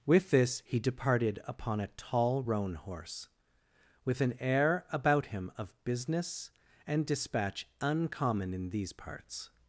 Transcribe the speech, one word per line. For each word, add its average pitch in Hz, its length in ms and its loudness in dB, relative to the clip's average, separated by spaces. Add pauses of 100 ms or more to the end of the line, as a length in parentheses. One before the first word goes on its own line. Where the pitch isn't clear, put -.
With 180 260 6
this 127 320 4
he - 160 -2
departed 120 640 2
upon 110 360 -4
a 101 80 -4
tall 127 540 0
roan 104 340 -2
horse, - 540 -12 (760)
with 127 160 0
an 127 180 2
air 139 520 2
about 147 360 2
him 92 300 -6
of - 160 -8 (120)
business 123 680 -4 (340)
and 151 200 0
dispatch 120 640 -2 (140)
uncommon 135 720 0
in 92 180 -4
these 98 220 -4
parts. - 580 -14 (180)